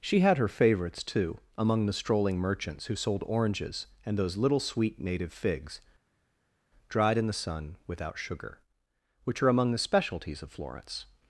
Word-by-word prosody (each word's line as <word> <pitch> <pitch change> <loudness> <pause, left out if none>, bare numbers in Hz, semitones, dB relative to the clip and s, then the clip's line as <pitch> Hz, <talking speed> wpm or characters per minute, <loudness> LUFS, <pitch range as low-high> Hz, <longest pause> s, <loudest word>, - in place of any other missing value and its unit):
She 200 -1 +4
had 190 -5 +7
her 115 - +3
favorites, 100 -4 +3
too, - - -1 0.2
among 110 -1 +3
the 100 - 0
strolling 100 -4 +1
merchants 90 -5 -3
who 110 - -2
sold 100 0 -1
oranges 110 -2 -1 0.2
and 105 -1 -3
those 95 -2 -1
little 135 +6 +3
sweet 115 -5 -1
native 90 -2 -4
figs, - - -4 1.1
dried 110 +1 +4
in 115 -1 +2
the 105 - -2
sun 80 +1 -7
without 85 -1 -7
sugar, - - -8 0.6
which - - -3
are 130 - +7
among 125 -1 +5
the 115 - -1
specialties 90 - 0
of - - -13
Florence. - - -9
105 Hz, 165 wpm, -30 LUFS, 90-115 Hz, 1.1 s, had